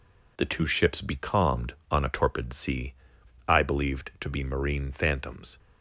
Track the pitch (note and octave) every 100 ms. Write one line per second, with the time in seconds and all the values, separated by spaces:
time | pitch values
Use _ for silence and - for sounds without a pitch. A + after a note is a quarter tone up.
0 | _ _ _ - - - D#2+ - - -
1 | - C#2+ - G#2 E2 B1 A#1+ - _ D2
2 | C2+ - C#2 - B1 - - C2 B1+ -
3 | - _ - - - E2 C#2+ C#2+ C#2+ C2+
4 | - - C#2+ C#2+ C2 C2+ C#2+ C#2+ C2+ -
5 | D#2 C2+ - - - - _ _